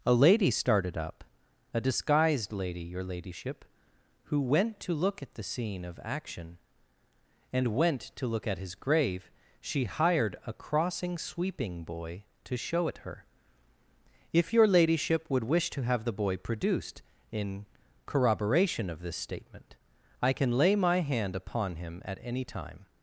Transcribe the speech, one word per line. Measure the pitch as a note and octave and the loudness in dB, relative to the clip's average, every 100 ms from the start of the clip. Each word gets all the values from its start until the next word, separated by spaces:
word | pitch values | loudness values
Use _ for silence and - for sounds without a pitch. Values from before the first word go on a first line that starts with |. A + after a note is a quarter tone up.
A | - | 4
lady | B2 D3 G#3+ F3 | 6 8 6 4
started | - - G#2 F2+ E2+ | 2 2 2 2 -4
up, | D#2+ - - _ _ _ _ | -6 -10 -20 _ _ _ _
a | A#2 | -2
disguised | A#2+ - - D3+ D#3+ C#3 G#2+ | 0 -2 2 4 4 2 -2
lady, | G2+ F#2 F2 | -4 -2 -4
your | E2+ F2+ | -6 -6
ladyship, | F#2 F2+ F2 F2 B2 C#3+ - _ _ _ _ _ | -4 -6 -6 -8 -8 -8 -16 _ _ _ _ _
who | _ D3 | _ -2
went | B2+ D3 A3+ A3 | 4 2 2 -4
to | - | -4
look | D#3 F#3 - | 0 0 -2
at | C3+ | -12
the | - | -10
scene | G#2 - A2 F#2+ | -8 -4 -4 -4
of | F2 E2+ | -6 -8
action | - C#3+ - - E2 F2 _ _ _ _ _ _ _ _ _ | -8 -8 -8 -10 -12 -14 _ _ _ _ _ _ _ _ _
and | B2+ B2 | 0 0
went | G#2+ E3+ C3+ - | 2 2 0 -8
to | - | -6
look | B2 A2+ - | -2 -2 -2
at | F2 | -4
his | F#2 | -6
grave. | - - D#3+ A#2+ F#2 - _ _ _ | -6 0 2 2 -2 -10 _ _ _
She | - C#3+ | -4 -2
hired | A#2 - E3 E3+ A2 - - | -2 0 2 2 0 -2 -12
a | |
crossing | - - D3+ F3 - F3+ F3 | -12 -2 0 0 -4 -6 -6
sweeping | - - F#3 F3+ G#2+ F2 | -6 -4 -4 -4 -6 -4
boy | D#2+ E2+ E2 F2+ - _ | -6 -6 -6 -8 -14 _
to | - B2 | -8 -6
show | - E3+ | -2 -2
it | E3 - | -2 -4
her. | F2+ - _ _ _ _ _ _ _ _ _ _ _ | -12 -12 _ _ _ _ _ _ _ _ _ _ _
If | E3+ - | 0 4
your | A3+ A3 | 6 8
ladyship | F3+ E3 E3 - D#3+ - | 8 6 2 2 0 2
would | C3 | 0
wish | A2+ E3+ - | 2 0 0
to | - | -4
have | A#2+ B2 | 0 0
the | A2+ | 0
boy | G2+ G2+ F#2+ | 0 0 0
produced | - A2 G3+ D3 - - - _ _ | -4 -2 0 0 -4 -16 -20 _ _
in | G#2+ G2+ G2 G2+ _ _ _ | -4 -4 -6 -10 _ _ _
corroboration | - C#3+ B2 F#2+ G#2 C#3+ F#3+ - F#2+ | -4 2 2 2 2 2 2 0 -4
of | D#2+ | -4
this | F2 - | -6 -6
statement, | - F2+ - - - - _ _ _ _ | -6 -8 -8 -20 -20 -20 _ _ _ _
I | C3 | -2
can | C3 C3 A#2+ | 2 2 4
lay | E3+ G#3 | 4 4
my | F3+ F3+ | 2 2
hand | C#3+ B2 G2 | 0 0 0
upon | F#2 - A#2+ F#2+ | -4 -4 -4 -2
him | E2 E2+ E2+ | -4 -8 -8
at | - F#2+ | -8 -8
any | A#2+ B2 | -4 -4
time." | B2 F2+ D2+ E2 F#2+ _ | -4 -6 -8 -14 -20 _